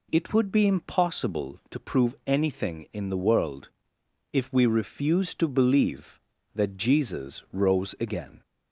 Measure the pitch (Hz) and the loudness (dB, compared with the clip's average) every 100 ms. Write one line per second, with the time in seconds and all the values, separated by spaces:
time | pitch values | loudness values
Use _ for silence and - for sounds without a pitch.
0 | _ 156 - 214 208 214 208 190 - - | _ -2 2 0 2 2 2 0 -2 0
1 | 175 - 113 80 67 71 _ - - 135 | 0 0 -4 -4 -6 -10 _ -14 0 2
2 | 123 - - 143 156 - 98 80 78 104 | 2 -2 -2 0 0 -2 -6 -6 -10 -6
3 | 98 95 95 113 80 69 - _ _ _ | -4 0 2 2 0 -6 -16 _ _ _
4 | _ _ _ 135 123 127 123 110 104 - | _ _ _ -4 0 2 4 2 -2 -4
5 | 143 175 185 - 160 131 127 139 101 67 | 0 0 -2 -2 -2 2 4 4 2 -2
6 | - - _ _ _ 107 101 95 107 151 | -16 -20 _ _ _ -4 -4 -2 0 2
7 | 120 80 67 - _ 95 95 95 95 - | 0 -4 -8 -12 _ 0 2 2 0 -6
8 | 110 98 67 - _ _ _ | -6 -6 -8 -20 _ _ _